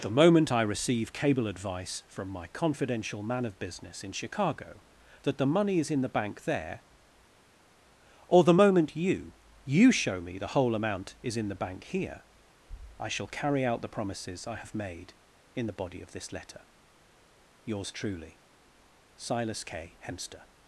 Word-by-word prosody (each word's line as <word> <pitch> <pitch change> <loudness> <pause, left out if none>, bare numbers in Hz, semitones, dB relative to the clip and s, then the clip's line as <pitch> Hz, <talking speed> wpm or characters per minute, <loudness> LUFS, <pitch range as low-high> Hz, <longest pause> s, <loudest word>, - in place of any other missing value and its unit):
The - - -4
moment 160 -1 +8
I 120 -2 +4
receive 110 +2 -1
cable 140 -5 +2
advice 95 -2 -6
from 100 -1 -10
my 90 -3 -10
confidential 125 - -2
man 125 +3 -3
of 105 -6 -8
business - - -10
in - - -11
Chicago - - -4 0.4
that 140 - 0
the 135 - +1
money 195 +5 +2
is 155 -1 0
in 145 -3 +1
the 130 - 0
bank 105 -5 -4
there, - - -4 1.4
or 180 0 +9
the 175 +3 +8
moment 175 -7 +7
you 175 +4 -2 0.3
you 190 - +8
show 150 - +1
me 90 +2 -11
the 100 0 -7
whole 125 -5 +3
amount 105 -3 -4
is 120 -3 -4
in 105 -3 -2
the 100 - -6
bank 95 +1 -8
here, 185 -2 -6 0.7
I - - -6
shall - - -5
carry 140 -3 +1
out 120 -1 0
the 105 -1 -11
promises 95 -4 -7
I 115 -2 -7
have 105 - -14
made 90 -4 -9 0.4
in 120 -3 -3
the 105 - -7
body 90 -1 -8
of - - -17
this - - -11
letter. - - -13 1.0
"Yours 100 -4 -6
truly, 85 -7 -8 0.7
"SILAS 115 -3 -4
K. - - -11
HEMSTER." - - -11
115 Hz, 165 wpm, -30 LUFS, 100-145 Hz, 1.4 s, or